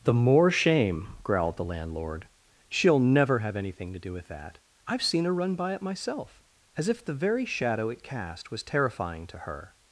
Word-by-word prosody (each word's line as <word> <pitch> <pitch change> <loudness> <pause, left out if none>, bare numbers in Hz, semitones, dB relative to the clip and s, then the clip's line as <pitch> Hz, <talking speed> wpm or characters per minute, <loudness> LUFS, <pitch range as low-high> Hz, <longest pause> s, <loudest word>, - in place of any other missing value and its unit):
"The 120 - +4
more 130 +9 +7
shame," 105 - +2
growled 85 -6 0
the - - -4
landlord. 80 -2 -8 0.4
"She'll 160 -7 +5
never 135 0 +5
have 105 -1 -5
anything 95 -2 -7
to 90 - -11
do 90 0 -10
with 90 -1 -12
that. - - -14 0.3
I've 245 +3 -2
seen 175 -10 +2
her 180 - +1
run 180 +1 -1
by 185 +1 -3
it 195 - -8
myself, 190 -1 -7 0.3
as - - -3
if 235 0 -1
the 160 - -6
very 220 - -1
shadow 110 - -1
it 120 - -11
cast 95 -11 -10
was 110 - -6
terrifying 95 - -2
to - - -16
her." - - -12
120 Hz, 195 wpm, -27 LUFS, -, 0.4 s, more